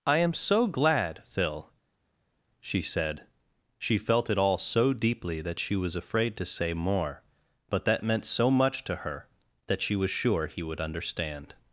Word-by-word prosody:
"I 145 +2 +6
am 170 0 +3
so 210 +7 +3
glad, 150 - +2
Phil," - - -3 0.9
she - - -2
said. 75 -2 -2 0.5
She 115 - +1
felt 115 +3 +1
it 105 -2 +1
all 95 -1 +4
so 115 +7 +3
deeply 115 -9 -1
that 85 +1 -5
she 100 - -1
was 90 -2 -1
afraid 110 +6 -1
to 95 - -4
say 85 -1 +1
more, 90 +2 -2 0.5
but - - -1
that - - +2
meant 110 0 0
so 120 +2 +4
much 130 0 +3
to - - -3
her - - -8 0.4
that - - 0
she 105 - +1
was 95 -1 0
sure - - +1
he 85 - -7
would 80 0 -6
understand. 80 -2 -5
100 Hz, 175 wpm, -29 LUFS, 85-120 Hz, 0.9 s, I